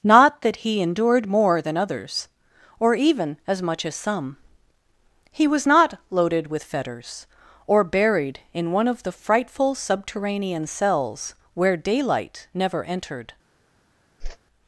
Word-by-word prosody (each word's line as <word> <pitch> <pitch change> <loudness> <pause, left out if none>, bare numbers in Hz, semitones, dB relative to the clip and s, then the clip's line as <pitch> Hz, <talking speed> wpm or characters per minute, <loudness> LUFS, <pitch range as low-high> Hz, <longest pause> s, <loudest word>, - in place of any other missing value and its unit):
Not 260 +8 +8
that 225 -2 0
he 220 -3 -2
endured 220 +6 +2
more 195 -5 +3
than 155 +1 -4
others, 195 +3 -4 0.5
or 230 +1 +4
even 220 - +1
as 195 -1 -1
much 165 -1 -3
as 160 - -5
some. 145 -11 -5 0.9
He 305 0 +2
was 290 -1 0
not 295 - +6
loaded 170 -3 0
with 155 -1 -5
fetters, 120 -2 -9 0.4
or 210 0 +5
buried 190 -7 +1
in 170 0 -4
one 210 +6 +2
of 245 0 -3
the 185 - -5
frightful 245 +8 0
subterranean 200 -5 -4
cells 200 +5 -2 0.2
where 185 +1 +2
daylight 225 - -2
never 185 -3 -2
entered. 165 -9 -9
195 Hz, 130 wpm, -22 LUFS, 170-230 Hz, 0.9 s, Not